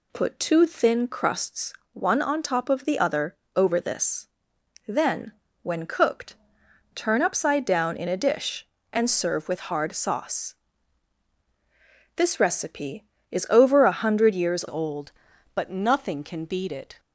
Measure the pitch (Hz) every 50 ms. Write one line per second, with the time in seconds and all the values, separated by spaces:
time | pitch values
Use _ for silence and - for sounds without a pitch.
0 | _ _ _ - 185 - - _ - - 311 320 339 320 - - - 226 233 233
1 | 240 240 - - - 160 175 180 - - _ - - - - _ _ _ _ 208
2 | 190 180 214 277 - - 294 320 311 - 269 247 247 - 269 262 - - 302 -
3 | 180 170 - 147 147 175 _ _ _ _ _ 185 190 180 165 175 - - 131 -
4 | - - - - - _ _ _ _ _ _ _ _ _ _ _ _ - 202 269
5 | - 165 156 - - 214 _ _ _ _ _ _ _ 180 170 165 165 - - -
6 | 349 - - _ - - - _ _ _ _ _ _ _ _ _ _ _ _ -
7 | - 220 220 240 320 381 - - - 294 294 285 254 - 185 165 165 165 170 -
8 | 175 175 185 185 - 277 - - - - - - - _ _ _ _ _ - 226
9 | 233 240 - - - 170 160 156 - - 180 - - - 175 156 151 156 - -
10 | - 202 151 - - - - - - - - _ _ _ _ _ _ _ _ _
11 | _ _ _ _ _ _ _ _ _ _ _ _ _ _ _ _ _ _ _ _
12 | _ _ _ - 349 349 - - 226 175 - - - - - - 147 139 139 -
13 | _ _ _ _ _ _ - 185 - - - 226 262 254 277 285 262 202 180 -
14 | - 220 214 208 220 220 196 180 175 175 175 175 - - - 160 160 156 147 147
15 | 143 - _ _ _ _ _ _ _ _ _ 196 160 - 180 190 196 226 262 285
16 | - - 160 143 147 - 185 160 160 160 180 185 185 180 147 135 - _ - _
17 | _ _